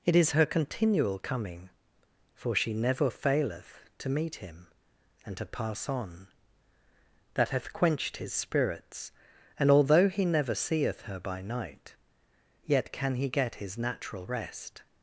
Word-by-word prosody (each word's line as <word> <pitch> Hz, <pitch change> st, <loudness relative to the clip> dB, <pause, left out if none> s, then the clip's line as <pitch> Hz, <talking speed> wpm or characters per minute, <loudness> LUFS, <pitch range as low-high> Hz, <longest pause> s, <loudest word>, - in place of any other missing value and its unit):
It 175 Hz, -, +3 dB
is 170 Hz, -2 st, +7 dB
her 155 Hz, 0 st, +5 dB
continual 165 Hz, -, +1 dB
coming; 95 Hz, -7 st, -6 dB, 0.6 s
for -, -, -4 dB
she 110 Hz, -, +2 dB
never 125 Hz, +4 st, +1 dB
faileth 135 Hz, -, -1 dB, 0.2 s
to -, -, -5 dB
meet 155 Hz, +4 st, -2 dB
him, 90 Hz, -2 st, -14 dB, 0.6 s
and -, -, -9 dB
to -, -, -5 dB
pass 110 Hz, -2 st, -5 dB
on, 95 Hz, -9 st, -6 dB, 1.1 s
that -, -, +3 dB
hath 130 Hz, -2 st, -3 dB
quenched 160 Hz, -5 st, +1 dB
his -, -, -7 dB
spirits; -, -, -2 dB, 0.5 s
and 140 Hz, -, +4 dB
although 150 Hz, +7 st, +8 dB
he 195 Hz, 0 st, 0 dB
never 150 Hz, -9 st, +1 dB
seeth 155 Hz, +5 st, 0 dB
her 95 Hz, -4 st, -8 dB
by 95 Hz, 0 st, -6 dB
night, 110 Hz, -, -8 dB, 0.7 s
yet -, -, +2 dB
can 135 Hz, -1 st, -2 dB
he 135 Hz, +2 st, -1 dB
get 130 Hz, -2 st, 0 dB
his 100 Hz, +1 st, -8 dB
natural 115 Hz, -5 st, -5 dB
rest.' 115 Hz, +3 st, -7 dB
125 Hz, 145 wpm, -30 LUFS, 100-150 Hz, 1.1 s, although